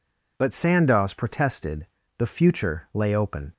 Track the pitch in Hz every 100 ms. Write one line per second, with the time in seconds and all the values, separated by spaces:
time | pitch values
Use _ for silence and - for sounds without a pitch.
0 | _ _ _ _ 131 - 170 180 151 110
1 | 98 - 117 - 139 - 76 78 - _
2 | _ - 117 - 170 170 95 78 - 107
3 | 104 104 104 73 71